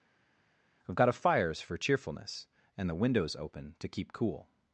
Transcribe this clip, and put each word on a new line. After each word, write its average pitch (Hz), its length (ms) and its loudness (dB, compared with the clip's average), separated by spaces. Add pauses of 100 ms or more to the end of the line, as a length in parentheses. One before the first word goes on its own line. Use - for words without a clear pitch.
(880)
I've 92 80 -4
got 123 140 8
a 120 40 2
fires 107 480 2
for 87 160 -8
cheerfulness, - 720 -2 (300)
and 92 120 -2
the 82 60 -2
windows 101 400 2
open 76 440 -12
to - 80 -8
keep - 240 -6
cool. - 360 -4 (260)